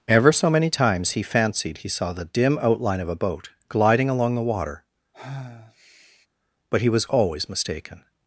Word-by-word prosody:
Ever 115 +7 +7
so 165 +2 +3
many 160 0 +3
times 110 - +2
he 110 - -3
fancied 105 -8 -1
he - - -11
saw 90 - -3
the 90 -1 -9
dim 125 - +1
outline 110 -5 0
of 90 -2 -7
a 85 - -4
boat - - -6 0.2
gliding 110 +5 +3
along 120 -2 0
the 120 - -2
water, 105 -12 -5 1.9
but - - 0
he 120 - +3
was 115 -1 +1
always - - 0
mistaken. - - -6
115 Hz, 165 wpm, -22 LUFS, 95-125 Hz, 1.9 s, Ever